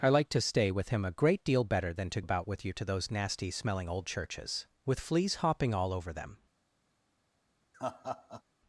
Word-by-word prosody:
I 135 - +8
like 145 +1 +6
to - - +3
stay 100 -1 +4
with 95 0 -2
him 110 -6 +1
a 95 - -2
great 165 - +4
deal 130 -3 +4
better 90 -4 0
than 95 0 -4
to 100 - -3
about 90 -1 -1
with 100 -1 -6
you 95 - -3
to 100 - -5
those 95 -2 -2
nasty 100 -3 -2
smelling 95 -2 -2
old 90 +1 -4
churches, - - -4 0.2
with 130 -1 +1
fleas 175 +5 +2
hopping 150 -8 +2
all 95 -1 0
over 85 -2 -5
them!" 80 -2 -11
100 Hz, 185 wpm, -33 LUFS, 90-130 Hz, 0.2 s, I